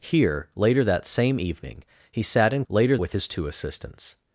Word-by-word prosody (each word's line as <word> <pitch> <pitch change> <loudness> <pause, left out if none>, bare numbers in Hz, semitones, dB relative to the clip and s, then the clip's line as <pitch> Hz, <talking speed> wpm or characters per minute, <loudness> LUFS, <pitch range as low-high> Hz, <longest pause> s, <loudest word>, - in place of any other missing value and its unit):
Here, 145 - 0
later 115 +8 +3
that 105 - 0
same 125 +2 +1
evening 90 -4 -9 0.3
he 115 - -4
sat 110 +1 +4
in 135 0 -1
later 120 +6 +3
with - - -5
his 100 - -1
two 85 -5 -4
assistants. 75 - -8
115 Hz, 180 wpm, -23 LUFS, 100-130 Hz, 0.3 s, sat